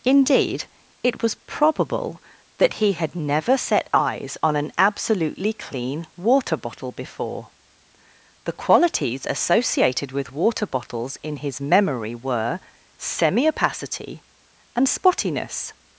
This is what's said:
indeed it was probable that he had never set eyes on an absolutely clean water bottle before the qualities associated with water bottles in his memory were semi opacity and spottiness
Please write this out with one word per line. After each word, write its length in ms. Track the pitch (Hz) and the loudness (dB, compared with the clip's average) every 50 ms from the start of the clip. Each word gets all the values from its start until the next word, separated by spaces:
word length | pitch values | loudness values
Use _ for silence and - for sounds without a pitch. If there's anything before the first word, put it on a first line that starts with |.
| - | 4
indeed 600 | 254 277 277 269 - 285 202 127 - 113 147 - _ _ _ _ _ _ _ - | 6 6 6 6 6 4 4 4 2 -2 -6 -8 _ _ _ _ _ _ _ -2
it 180 | 254 - - | -2 0 0
was 140 | - 226 - | -2 -2 -2
probable 840 | _ _ - - - 294 311 311 - 160 - - - - - 165 - _ - - _ _ _ _ - | _ _ -14 0 2 2 2 4 2 -2 0 0 -2 -2 -4 -8 -10 _ -20 -20 _ _ _ _ 2
that 160 | 196 - - | 2 2 2
he 180 | - 214 202 | 2 0 0
had 240 | 185 - 170 143 - | 2 0 -4 -4 -2
never 400 | 175 151 143 143 156 - - 262 262 | -4 -2 0 0 0 2 2 2 2
set 300 | - - 220 190 - - | 2 0 0 0 2 2
eyes 440 | - 139 151 131 113 - - 135 - - | 2 2 2 2 -2 -4 -8 -10 -6 0
on 140 | - 160 151 | 0 2 2
an 160 | 147 147 - - - | 0 -2 -2 0 2
absolutely 760 | 190 214 208 - - - 220 190 160 151 - - 190 220 | 2 2 2 -2 -2 -2 0 0 0 -2 -2 -2 -4 -4
clean 540 | 214 - - - - 127 120 127 139 160 165 - _ | -4 -4 -10 -8 -6 -4 -4 -4 -4 -4 -6 -8 _
water 400 | - 175 220 254 277 - - 160 | -2 2 4 4 4 4 0 -4
bottle 360 | 120 - 117 - - - 127 | -2 -4 -8 -8 -6 -8 -8
before 580 | - - 131 - - - 123 113 107 110 120 - _ _ _ _ _ _ _ _ _ _ _ _ _ _ _ _ _ _ _ | -6 -8 -10 -10 -6 -6 -4 -4 -4 -8 -8 -10 _ _ _ _ _ _ _ _ _ _ _ _ _ _ _ _ _ _ _
the 80 | - | -8
qualities 720 | 165 - - - 175 175 339 339 - - 156 120 120 139 - | -8 -4 4 4 6 6 6 2 0 -2 -4 -4 -4 -4 -4
associated 880 | - 139 - - - 175 220 240 - - 294 208 131 131 - 143 127 | -4 -4 -4 0 2 2 2 2 0 0 2 2 2 2 -2 -6 -4
with 200 | 127 139 135 - | -4 -4 -4 -4
water 340 | 131 143 175 226 220 - 214 | -2 0 0 0 0 0 -4
bottles 520 | - - 127 117 - - 113 117 139 - - | -2 -2 -4 -4 -4 -6 -6 -6 -6 -8 -8
in 160 | - 156 151 131 | -8 -8 -6 -4
his 220 | 147 143 - - | -6 -6 -6 -4
memory 540 | 139 143 170 196 202 175 135 120 110 110 120 | 0 2 4 4 4 2 -2 -2 -4 -6 -8
were 460 | 117 120 135 127 117 110 117 151 185 - - _ _ _ _ _ _ | -6 -4 -2 -2 0 0 -2 -4 -4 -8 -16 _ _ _ _ _ _
semi 500 | - - - - 175 151 170 226 285 311 | -10 -8 -2 2 2 2 4 4 2 2
opacity 760 | 302 - 170 147 - - - 135 - - - - - 156 _ _ _ _ _ _ _ _ _ _ _ | 2 2 -2 -2 -2 -4 -10 -10 -10 -10 -10 -12 -12 -14 _ _ _ _ _ _ _ _ _ _ _
and 140 | 247 269 262 | 0 0 0
spottiness 840 | - - - 370 359 - - 185 151 123 - - - - - - - _ _ _ _ | 0 2 2 0 0 2 -4 -2 -2 -2 -4 -6 -8 -12 -12 -12 -16 _ _ _ _